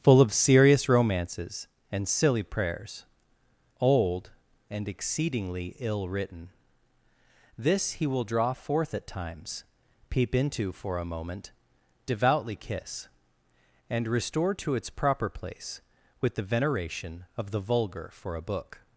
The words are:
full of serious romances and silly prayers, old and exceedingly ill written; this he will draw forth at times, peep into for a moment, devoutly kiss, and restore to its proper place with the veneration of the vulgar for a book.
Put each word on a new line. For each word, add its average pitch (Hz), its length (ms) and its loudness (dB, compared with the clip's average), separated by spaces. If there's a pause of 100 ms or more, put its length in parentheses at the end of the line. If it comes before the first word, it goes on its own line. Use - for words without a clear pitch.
full 131 160 10
of 123 140 6
serious 139 560 6
romances 101 760 2 (240)
and 98 160 -2
silly 127 340 2
prayers, 92 640 -6 (760)
old 104 520 2 (360)
and 104 200 -6
exceedingly 95 920 -4
ill 104 300 -4
written; 90 400 -6 (1040)
this 160 380 -2
he 156 140 -2
will 131 160 -2
draw 113 280 0
forth 147 440 -4
at - 120 -6
times, 85 580 -10 (440)
peep 127 280 0
into 123 360 -2
for 90 260 -6
a 85 120 -4
moment, 85 400 -8 (560)
devoutly 123 480 0
kiss, - 540 -10 (840)
and 117 160 -2
restore 156 480 -2
to 143 220 -4
its 110 120 -6
proper 135 400 -2
place - 520 -12 (400)
with 123 160 0
the 113 60 -4
veneration 95 840 -4 (120)
of 101 140 -6
the 104 100 -2
vulgar 98 540 -2
for 87 220 -8
a 80 60 -6
book. 92 400 -8 (140)